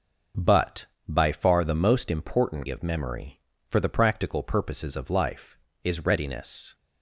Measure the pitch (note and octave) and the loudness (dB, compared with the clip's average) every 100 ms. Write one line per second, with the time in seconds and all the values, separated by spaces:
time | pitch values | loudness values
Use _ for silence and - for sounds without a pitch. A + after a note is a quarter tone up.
0 | _ _ _ G2 F2+ G2 - - - _ | _ _ _ -2 4 4 2 -8 -14 _
1 | - D#2+ D#2 - F#2 F2 D#2+ D#2 G2 B2+ | -2 2 2 2 2 4 2 2 4 2
2 | - D#2+ - B2 B2 D2+ C2+ C2 E2+ D#2+ | 0 -4 -2 -2 -2 -4 -8 -6 -4 -4
3 | C2 A#1 A#1+ - _ _ _ F#2 E2 - | -4 -8 -10 -18 _ _ _ 0 0 2
4 | A2+ - - D2+ - G#2 - D2+ D2+ D2 | 2 2 -4 -4 -2 -2 -2 -4 -4 -6
5 | C#2 F#2 D2+ - - _ _ _ F2+ D#2+ | -2 0 0 -6 -20 _ _ _ -4 -2
6 | E2+ F#2+ C#2+ A#1+ - - - - _ _ | 0 0 -2 -4 0 0 0 -8 _ _